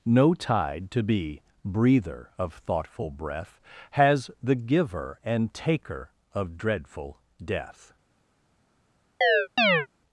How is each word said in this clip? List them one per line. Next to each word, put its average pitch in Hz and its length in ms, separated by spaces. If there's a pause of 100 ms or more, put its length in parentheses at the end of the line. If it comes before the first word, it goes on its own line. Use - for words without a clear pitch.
No 131 280
tide 90 580
to 120 120
be 92 380 (220)
"breather 98 760
of 90 160
thoughtful - 560
breath" 73 480 (320)
Has 143 400 (100)
the 131 140
giver 113 680
and 113 300
taker - 560 (240)
of 90 240
dreadful 82 640 (240)
death. - 480 (2250)